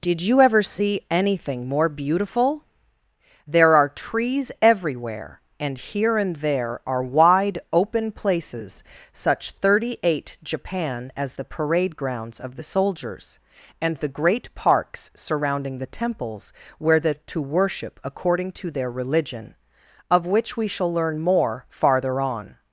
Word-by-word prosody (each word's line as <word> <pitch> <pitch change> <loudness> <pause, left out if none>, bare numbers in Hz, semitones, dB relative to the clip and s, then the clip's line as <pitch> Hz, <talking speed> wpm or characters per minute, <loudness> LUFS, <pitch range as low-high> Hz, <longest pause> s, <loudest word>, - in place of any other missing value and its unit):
Did 175 -1 +1
you 240 +10 +5
ever 220 -5 +7
see 205 0 +1
anything 170 -9 -1
more 150 +4 +2
beautiful! 205 - -1 0.8
There 160 +1 +7
are 145 -1 +7
trees 245 - -2
everywhere, 135 - +1 0.2
and 145 -3 -4
here 220 - -1
and 190 -6 -1
there 135 -6 -2
are 130 -1 -1
wide, 175 +8 +5
open 220 +5 +1
places 155 - -2 0.3
such - - 0
thirty 215 +5 +2
eight 165 -4 -1
JAPAN 150 -5 -5
as 140 -2 -3
the 135 - -7
parade 165 +4 -1
grounds 120 -4 -6
of 130 0 -11
the 160 - -10
soldiers 190 +3 -2 0.4
and 165 -1 -1
the 140 -1 -5
great 175 - 0
parks - - +1
surrounding 140 -3 -2
the 130 - -9
temples 125 - -5 0.3
where 160 0 +4
the 155 -2 0
to 165 - -3
worship 175 +8 -1
according 180 +6 -2
to 175 -2 -6
their 130 -4 -4
religion, 130 -2 -3 0.5
of 180 -1 +4
which 220 +6 0
we 220 -2 -1
shall 180 -3 0
learn 160 -2 -1
more 160 -8 +1
farther 130 0 +1
on. 120 -7 -5
160 Hz, 140 wpm, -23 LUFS, 135-195 Hz, 0.8 s, ever